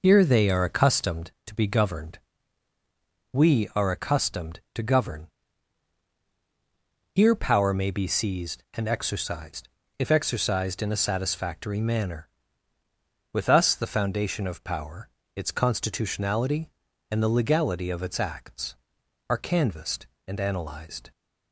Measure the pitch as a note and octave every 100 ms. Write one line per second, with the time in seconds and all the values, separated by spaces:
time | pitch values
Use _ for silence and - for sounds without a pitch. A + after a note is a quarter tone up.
0 | F#3 G3+ E3+ A#2+ G#2 F#2 F2+ - C#3 -
1 | - E2 E2+ _ - - G#2 A2 G#2 D#2+
2 | D#2+ - _ _ _ _ _ _ _ _
3 | _ _ _ B2+ D#3+ C3 G2+ G#2 G2 F2+
4 | - C#3+ - F#2+ D#2+ - _ - A2 C3
5 | G2+ D#2 D#2+ _ _ _ _ _ _ _
6 | _ _ _ _ _ _ _ _ _ _
7 | _ - A3 A3 - A2 G2 F#2+ G2 F#2+
8 | F#2+ - G#2 F#2 E2+ - _ - A2 A2+
9 | - G2+ - E2 D2+ - _ _ _ -
10 | C3+ D#3 - A2+ - F#2 F#2+ F#2 G#2 G#2
11 | - F#2+ F#2 - F#2 E2 G#2+ G#2 A2 A#2
12 | G2 E2 - _ _ _ _ _ _ _
13 | _ _ _ - G#2+ D3 - - - G#2+
14 | G2+ G2+ G#2 - F#2+ F2 - E2 C#2+ F2
15 | - _ _ - F#2+ - B2+ A2+ - -
16 | G#2+ - G2 A2 B2+ D3+ D#3+ _ _ _
17 | _ A2 A2 A#2+ A#2 D#3 C3+ F2 F2+ F2
18 | F2+ - F#2+ D#2 - - - - _ _
19 | _ _ _ A#2 - F3 C3 D#2+ - -
20 | - _ - G2 G2 F#2 D2+ D2+ D#2+ -
21 | - _ _ _ _